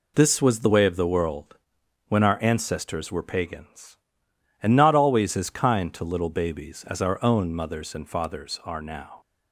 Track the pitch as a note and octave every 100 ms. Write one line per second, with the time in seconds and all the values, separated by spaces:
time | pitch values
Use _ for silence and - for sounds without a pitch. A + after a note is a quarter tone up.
0 | _ - D3+ - C3+ A2+ A#2 G#2 G2+ F2
1 | F2 F2+ E2 C#2+ - _ _ _ _ _
2 | _ G#2 G#2 G#2 A2+ A2+ - E2+ - D#2+
3 | D2+ F2 - F#2 E2+ D2+ D#2+ - - _
4 | _ _ _ _ _ _ G#2 B2+ D#3 D3+
5 | C#3+ A#2+ G2 - F2+ - C3 A2 E2+ -
6 | E2+ F2 E2+ E2+ E2+ D2+ D2 - - F#2
7 | F#2 F#2+ A#2+ A2+ F2 E2 D#2+ D#2 D#2 -
8 | D#2 F2+ D#2+ D2 C#2+ - - D#2+ D2+ D2+
9 | D2 - _ _ _